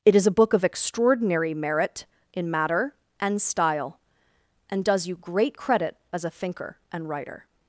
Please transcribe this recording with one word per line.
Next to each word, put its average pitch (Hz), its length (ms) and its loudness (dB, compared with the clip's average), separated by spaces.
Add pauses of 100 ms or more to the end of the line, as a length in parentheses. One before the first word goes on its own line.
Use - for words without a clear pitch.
It 202 120 8
is 196 100 6
a 208 60 6
book 220 220 4
of 190 100 2
extraordinary 196 880 0
merit 151 540 -2 (260)
in 175 160 -4
matter 165 460 -2 (240)
and 202 200 -2
style, 156 600 -2 (680)
and 196 160 -4
does 190 220 0
you 180 100 -6
great 180 440 -4
credit 196 400 -2 (160)
as 175 100 -6
a 165 60 -6
thinker - 480 -10 (120)
and 160 200 -10
writer. - 400 -10 (200)